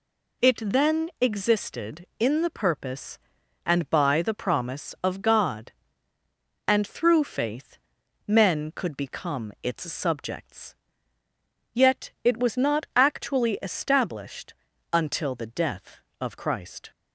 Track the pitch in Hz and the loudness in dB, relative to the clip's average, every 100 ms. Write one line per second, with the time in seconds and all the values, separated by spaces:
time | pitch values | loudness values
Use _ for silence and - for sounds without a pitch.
0 | _ _ _ _ 262 247 214 240 302 320 | _ _ _ _ 4 4 0 2 2 2
1 | 330 _ 254 208 233 220 - 123 104 147 | -2 _ -2 0 0 0 0 -8 -8 -10
2 | 175 _ 247 302 330 - 196 156 131 135 | -16 _ 0 2 -2 0 -2 0 -6 -8
3 | - - _ _ _ _ - 175 156 156 | -10 -18 _ _ _ _ 0 0 2 2
4 | 139 147 175 214 - 147 123 139 - - | 4 2 0 -4 0 0 -2 -8 -12 -4
5 | 185 190 220 220 165 107 117 _ _ _ | -2 0 2 2 2 -4 -14 _ _ _
6 | _ _ _ _ _ _ - 208 208 - | _ _ _ _ _ _ 0 0 0 0
7 | 339 330 285 - 117 120 - _ _ _ | 4 4 2 -2 -4 -6 -14 _ _ _
8 | _ _ - 220 208 156 151 - 180 143 | _ _ 2 4 4 2 -4 -4 -6 -4
9 | 139 - 175 139 107 - 123 - 170 - | -8 -6 -6 -4 -6 -6 -6 -6 -10 -4
10 | 180 147 - 87 _ - - _ _ _ | -2 -2 -6 -10 _ -20 -20 _ _ _
11 | _ _ _ _ _ _ _ 233 262 254 | _ _ _ _ _ _ _ 4 4 4
12 | - _ 240 233 247 - 277 294 - 247 | -8 _ 0 2 0 2 0 0 0 2
13 | 277 - - 269 233 214 - - - 277 | 2 0 -2 0 0 -2 -6 -8 0 2
14 | 220 107 101 - - _ _ _ _ 165 | 2 -4 -10 -14 -16 _ _ _ _ 0
15 | 156 - 147 123 117 - 160 92 - - | 0 -2 -4 -4 -6 -2 -2 -2 -12 -20
16 | _ _ 123 - 156 117 90 - - _ | _ _ -8 -4 -4 -4 -6 -16 -20 _
17 | _ | _